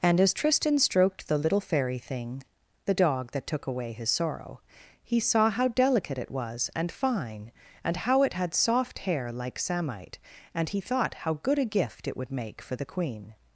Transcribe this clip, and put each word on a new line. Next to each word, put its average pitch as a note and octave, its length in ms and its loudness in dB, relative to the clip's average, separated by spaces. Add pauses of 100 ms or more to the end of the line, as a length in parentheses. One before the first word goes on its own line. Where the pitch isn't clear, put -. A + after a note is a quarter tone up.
And F3 160 6
as F#3+ 140 6
Tristan D4 460 2
stroked - 480 2
the D3+ 100 2
little D#3+ 240 2
fairy B2+ 380 0
thing, B2 440 -6 (420)
the G3 80 2
dog C3+ 380 2
that C3 140 -4
took - 220 -4
away B2 240 -4
his A2+ 180 -4
sorrow, - 520 -4 (420)
he A#3 160 0
saw A3 300 4
how A3 180 2
delicate B3+ 500 2
it - 140 -6
was B2 440 -4
and E3+ 160 -2
fine, A#2 600 -4 (320)
and E3+ 140 0
how C4 260 2
it C4+ 100 0
had F3+ 200 -2
soft - 460 0
hair C3 320 -2
like B2 280 -6
samite, D3 580 -4 (360)
and E3 160 -2
he G3+ 120 -2
thought B3 340 -2
how - 180 -2
good C4+ 260 0
a C4+ 60 2
gift F3+ 420 -2
it - 100 -4
would B2+ 140 -6
make A#2 300 -6
for - 140 -6
the C#3 100 -4
Queen. A2 500 -6 (200)